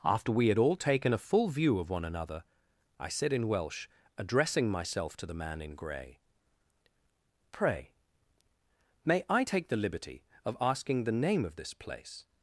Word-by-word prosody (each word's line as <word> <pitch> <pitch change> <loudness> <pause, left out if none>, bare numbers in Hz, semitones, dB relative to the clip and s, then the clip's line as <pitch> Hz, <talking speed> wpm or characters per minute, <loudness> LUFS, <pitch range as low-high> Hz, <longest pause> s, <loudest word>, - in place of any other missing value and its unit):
After 110 +3 +2
we 115 +1 +4
had 105 - +4
all 115 +10 +6
taken 135 -7 +2
a 115 - -2
full 215 +2 +4
view 150 - +3
of 90 - -6
one 90 -2 -3
another 80 -1 -7 0.6
I - - -6
said 150 -1 0
in 120 -4 +1
Welsh, 95 -8 -3 0.3
addressing 115 - +2
myself 85 -4 -3
to - - -8
the 85 -1 -9
man 80 -1 -7
in 75 -1 -11
grey, 65 -3 -10 1.3
"Pray - - -1 1.1
may 170 +3 +4
I 240 - +5
take 190 -10 0
the 115 -4 -1
liberty 65 -10 -6 0.2
of 110 - -3
asking 130 0 +1
the 115 0 0
name 185 +5 +2
of 80 - -8
this - - -9
place?" - - -12
115 Hz, 170 wpm, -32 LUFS, 85-140 Hz, 1.3 s, all